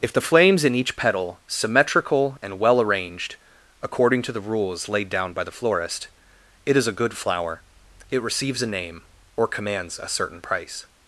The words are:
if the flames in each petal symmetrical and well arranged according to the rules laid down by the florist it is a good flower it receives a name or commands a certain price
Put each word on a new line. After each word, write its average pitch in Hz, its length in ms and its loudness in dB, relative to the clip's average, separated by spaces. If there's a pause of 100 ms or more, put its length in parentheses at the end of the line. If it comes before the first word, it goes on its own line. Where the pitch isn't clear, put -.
if 120 100 -4
the - 80 2
flames 175 440 6
in 131 100 4
each 123 220 -2
petal 92 500 0
symmetrical 135 960 2
and 98 180 -10
well 120 220 6
arranged 92 540 -2 (480)
according 123 400 4
to 131 80 -6
the 113 100 -6
rules 98 480 -4
laid 104 200 -2
down 92 240 -2
by 90 100 -4
the 90 80 -8
florist 92 560 -2 (580)
it 139 100 2
is 127 120 4
a 113 40 0
good 113 240 -2
flower 87 460 -4 (480)
it 127 120 0
receives 120 400 -4
a 123 60 0
name 87 360 -8 (320)
or 113 100 2
commands 101 540 -4
a - 80 -8
certain 87 320 -4
price - 480 -6 (220)